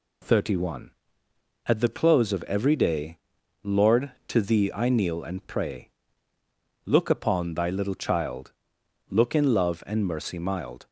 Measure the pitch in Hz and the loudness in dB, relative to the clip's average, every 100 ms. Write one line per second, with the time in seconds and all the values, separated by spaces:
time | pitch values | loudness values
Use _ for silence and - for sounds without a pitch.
0 | _ _ - 110 - 92 87 67 57 _ | _ _ 2 2 2 -2 -2 -6 -14 _
1 | _ _ _ _ _ _ - 113 117 - | _ _ _ _ _ _ -2 0 0 2
2 | 165 151 104 95 - 104 127 147 95 78 | 4 4 4 -2 -2 -2 0 2 0 0
3 | 78 85 _ _ _ _ 101 101 107 120 | -6 -12 _ _ _ _ -4 2 4 4
4 | 139 _ - 123 101 110 98 - 123 120 | 0 _ -2 -2 2 2 2 0 0 2
5 | 92 82 67 92 - 110 80 64 - _ | 0 -2 -6 -8 -6 -4 -4 -6 -16 _
6 | _ _ _ _ _ _ _ _ - 143 | _ _ _ _ _ _ _ _ 0 2
7 | - 139 - 92 87 82 87 95 98 95 | 2 -2 0 0 -2 -2 -2 -2 -4 -4
8 | - 87 73 64 65 _ _ _ _ _ | -2 -2 -2 -8 -14 _ _ _ _ _
9 | _ 98 120 156 143 107 87 85 - 110 | _ 0 2 2 2 2 0 -2 -4 -4
10 | 95 80 - 87 90 95 64 62 - | -2 -4 -6 -6 -4 -4 -8 -14 -18